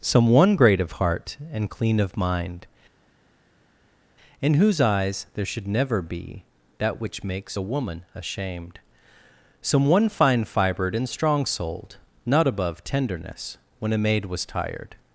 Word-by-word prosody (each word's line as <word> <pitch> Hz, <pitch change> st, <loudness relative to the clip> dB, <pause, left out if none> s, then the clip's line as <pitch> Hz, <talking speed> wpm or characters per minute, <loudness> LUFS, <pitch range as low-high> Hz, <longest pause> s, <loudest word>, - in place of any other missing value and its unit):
Some 115 Hz, -2 st, +5 dB
one 175 Hz, -, +8 dB
great 105 Hz, -, +6 dB
of 90 Hz, -, -5 dB
heart 85 Hz, -2 st, -2 dB, 0.2 s
and 105 Hz, -3 st, -3 dB
clean 110 Hz, -2 st, 0 dB
of 100 Hz, -3 st, -1 dB
mind, 90 Hz, -2 st, -3 dB, 1.8 s
in 145 Hz, +2 st, +3 dB
whose 195 Hz, 0 st, +4 dB
eyes 100 Hz, -5 st, +1 dB
there 105 Hz, -, -3 dB
should 105 Hz, 0 st, -6 dB
never 115 Hz, 0 st, 0 dB
be 85 Hz, +1 st, -10 dB, 0.4 s
that -, -, -2 dB
which -, -, -7 dB
makes 95 Hz, +1 st, -6 dB
a 100 Hz, -, -3 dB
woman 100 Hz, -, -5 dB
ashamed. 90 Hz, -3 st, -8 dB, 0.8 s
Some 140 Hz, 0 st, +3 dB
one 200 Hz, +8 st, +5 dB
fine 125 Hz, -, +3 dB
fibred 95 Hz, +1 st, 0 dB
and 125 Hz, +2 st, -2 dB
strong 145 Hz, +1 st, +1 dB
souled, 85 Hz, -7 st, -5 dB, 0.3 s
not 145 Hz, +5 st, +4 dB
above 90 Hz, -8 st, -2 dB
tenderness 120 Hz, -9 st, -5 dB, 0.2 s
when 110 Hz, 0 st, -2 dB
a 110 Hz, -, +1 dB
maid 105 Hz, -1 st, +1 dB
was 90 Hz, -2 st, -4 dB
tired. -, -, -7 dB
105 Hz, 145 wpm, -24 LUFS, 95-130 Hz, 1.8 s, one